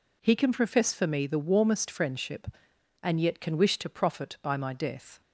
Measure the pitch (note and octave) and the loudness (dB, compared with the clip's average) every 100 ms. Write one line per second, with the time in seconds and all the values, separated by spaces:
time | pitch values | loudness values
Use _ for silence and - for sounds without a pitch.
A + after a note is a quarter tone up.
0 | _ _ - A3+ C4+ B3 A#3 B3 G#3+ - | _ _ 2 4 2 2 2 2 0 -2
1 | E3 D3 C#3 D#3 D3+ G3 A3 G#3+ - - | -2 0 0 -2 2 4 4 0 -4 -4
2 | D3+ C3 - - - - _ _ _ _ | -4 -2 -8 -10 -12 -14 _ _ _ _
3 | F3+ E3 E3 E3+ - D#3+ G#3 - E3 - | -2 0 0 -2 -6 2 2 2 -8 -2
4 | F3 - C#3 - D3 C#3 C3+ B2+ D3 B2 | -2 -2 -12 -8 -4 -4 -4 -4 -6 -6
5 | - - _ | -16 -20 _